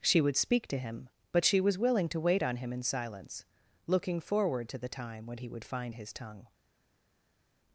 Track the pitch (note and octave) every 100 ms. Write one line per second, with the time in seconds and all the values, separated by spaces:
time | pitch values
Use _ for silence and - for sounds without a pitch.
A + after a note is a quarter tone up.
0 | - E3+ C#3+ C3+ - A#3+ - C3+ B2 A#2
1 | C3 _ _ F3 - G3 F#3+ F#3 A#3+ A#3
2 | E3 E3 E3 F#3+ C#3 A#2+ B2 B2 B2 C3
3 | A#2+ G2+ E2 - - _ _ _ - F3+
4 | F3+ E3+ - G#3 G3 B2+ A#2 A#2+ B2 -
5 | A#2+ A2 A2+ A#2+ A#2+ A#2 - B2+ B2 A2+
6 | G#2 - A2+ G#2 G2+ _ _ _ _ _
7 | _ _ _ _ _ _ _